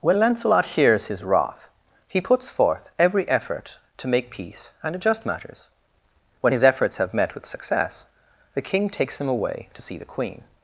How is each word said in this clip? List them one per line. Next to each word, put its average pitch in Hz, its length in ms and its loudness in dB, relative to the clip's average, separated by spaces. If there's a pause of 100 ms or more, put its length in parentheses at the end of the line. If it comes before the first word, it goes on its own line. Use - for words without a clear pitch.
When 180 140 4
Lancelot 214 480 2
hears 120 400 4
his 95 180 -8
wrath, 92 460 0 (380)
he 185 140 -2
puts 247 320 0
forth - 380 0 (100)
every 185 280 2
effort - 520 -4 (180)
to - 100 -8
make 123 240 0
peace - 400 -12 (100)
and 160 140 -6
adjust 220 300 -2
matters; - 420 -8 (720)
when 123 140 4
his 123 120 2
efforts 123 360 4
have 95 160 -2
met 98 180 0
with - 140 -12
success, - 580 -6 (480)
the 135 80 -2
king 202 300 -2
takes - 280 -4
him 139 100 -4
away 110 440 -4
to - 100 -14
see - 160 -10
the - 160 -14
Queen. 117 300 -8 (200)